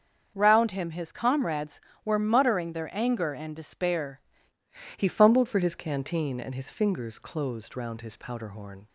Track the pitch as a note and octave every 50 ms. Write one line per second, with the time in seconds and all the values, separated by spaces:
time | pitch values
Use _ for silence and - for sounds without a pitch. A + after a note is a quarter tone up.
0 | _ _ _ _ _ _ _ F#3+ G3+ G#3 G#3+ A3+ A#3 G#3+ F#3 G3 F3 E3+ D#3 F3
1 | E3+ - - - - A#3+ C#4 D4+ B3 E3+ D#3 D3 D3+ D3+ - - _ - - _
2 | _ G#3+ G#3+ G#3 G#3+ G#3+ A3+ B3+ C#4 B3+ G#3+ F3+ E3+ E3+ D#3+ E3 E3 - - G3+
3 | A#3 B3 B3 G3+ F3 D3+ C#3+ B2+ D#3 D#3 D3+ D#3 D#3 - - _ F3+ F3 F3 E3
4 | D3 C#3 C3+ - _ _ _ _ _ _ _ _ _ _ _ - - - - -
5 | - F3+ - - G#3+ A3 A#3 B3+ B3 - - G3 F3 F3 - - - D#3+ D3 C#3
6 | C3+ - E3+ E3 D#3 C#3 B2+ B2 A#2+ C3+ C3 C3 C3+ - - - G#3+ G#3 F#3 C3+
7 | A#2+ A2+ - - - - - D#3+ D3 C3 A#2+ A2+ G#2 - - B2+ A#2+ A#2 A2+ A2+
8 | A#2 A2+ - - - - B2 A2+ A2+ G#2 G2 A2 G2+ G2+ G2 G2 G#2 _